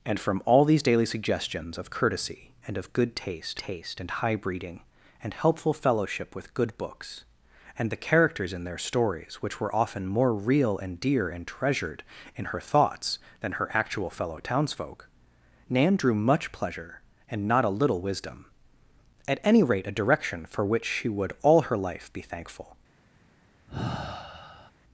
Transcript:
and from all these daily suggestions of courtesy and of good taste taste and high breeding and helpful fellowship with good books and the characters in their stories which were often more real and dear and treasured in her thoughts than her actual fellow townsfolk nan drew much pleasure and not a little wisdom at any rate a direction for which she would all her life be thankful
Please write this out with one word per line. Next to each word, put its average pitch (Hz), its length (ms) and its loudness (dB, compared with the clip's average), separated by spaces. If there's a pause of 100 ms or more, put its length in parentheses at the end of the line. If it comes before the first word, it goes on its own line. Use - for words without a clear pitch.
and 107 140 -2
from 95 260 -2
all 135 200 6
these 151 180 4
daily 117 220 4
suggestions 87 720 -4
of - 120 -12
courtesy - 600 -4 (160)
and 101 100 -6
of - 160 -10
good 120 220 0
taste - 440 -8
taste - 420 -10
and 90 100 -8
high 113 260 -2
breeding 92 460 -6 (420)
and 107 120 -6
helpful 160 380 2
fellowship - 640 -2
with - 200 -12
good 117 240 0
books - 460 -10 (520)
and 113 140 0
the 117 60 -4
characters 147 560 2
in 90 100 -8
their 87 160 -8
stories 104 560 -2
which - 260 -6
were 104 140 -2
often 107 320 0
more 117 260 2
real 110 460 2
and 92 200 -8
dear 127 300 2
and 85 180 -8
treasured 123 560 -2 (320)
in 101 100 -8
her - 140 -6
thoughts - 600 0 (220)
than 98 120 -4
her 98 200 -4
actual 107 360 0
fellow 82 300 -6
townsfolk - 680 -4 (600)
nan 147 280 4
drew 127 180 4
much 117 380 2
pleasure 87 500 -8 (280)
and 104 160 -4
not 120 200 4
a 101 40 2
little 104 300 2
wisdom 90 460 -6 (840)
at 139 160 -2
any 220 180 8
rate 110 240 2
a 101 60 -6
direction 101 540 0
for - 180 -2
which 110 220 0
she - 240 -4
would 101 320 -2
all 156 220 8
her 120 120 0
life 92 380 -4
be - 80 -10
thankful - 560 -12 (2250)